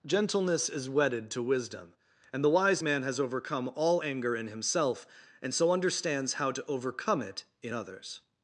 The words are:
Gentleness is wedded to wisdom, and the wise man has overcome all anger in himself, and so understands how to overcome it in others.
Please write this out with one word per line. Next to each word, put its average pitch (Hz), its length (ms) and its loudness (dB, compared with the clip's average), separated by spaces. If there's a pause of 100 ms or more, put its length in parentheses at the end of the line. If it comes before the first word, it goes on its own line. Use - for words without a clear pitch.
Gentleness 185 640 2
is 131 220 -6
wedded 135 400 2
to 123 140 -4
wisdom, 110 500 -2 (400)
and 135 100 0
the 147 60 8
wise 185 340 6
man 147 220 2
has 131 160 -2
overcome 131 560 -2
all 165 260 4
anger 131 340 -2
in 113 100 -4
himself, 113 640 -2 (340)
and 131 100 -4
so 170 200 2
understands 160 640 0
how 135 180 0
to 127 160 -6
overcome 131 560 -2
it 98 220 -10 (180)
in 117 100 -6
others. 95 500 -10 (220)